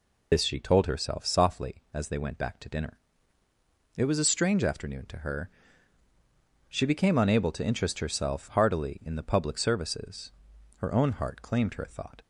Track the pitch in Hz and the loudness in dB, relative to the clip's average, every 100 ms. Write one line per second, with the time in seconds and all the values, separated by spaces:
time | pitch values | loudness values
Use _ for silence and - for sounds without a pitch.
0 | _ _ _ 82 - 69 - 92 82 65 | _ _ _ 2 2 -4 4 6 6 -2
1 | - - - - 90 - 64 - _ 76 | -4 -4 0 4 4 2 -10 -10 _ -8
2 | 73 73 71 73 67 - - 78 80 _ | -4 -4 -4 -4 -6 -6 -8 -6 -6 _
3 | _ _ _ _ _ _ _ _ _ - | _ _ _ _ _ _ _ _ _ -2
4 | 135 151 151 - 175 202 98 71 73 67 | 0 2 2 2 2 4 2 -2 -6 -8
5 | - - 76 71 85 _ _ _ _ _ | -10 -8 -6 -4 -6 _ _ _ _ _
6 | _ _ _ _ _ _ _ - 135 151 | _ _ _ _ _ _ _ -2 0 2
7 | 190 151 101 110 87 - 101 110 90 - | 4 4 4 4 2 0 -2 0 -2 -2
8 | 76 - 71 69 - - 107 87 69 - | -6 -2 -2 -4 -2 2 4 2 -4 -8
9 | - 80 - 98 76 - - 117 78 - | -8 -6 0 0 0 -2 0 0 -2 -8
10 | - - - - - - - - - 107 | -10 -14 -18 -20 -20 -20 -20 -6 0 2
11 | 147 113 65 - - 117 107 - 67 - | 2 0 -6 -6 -4 0 0 -4 -10 -10
12 | - - | -12 -14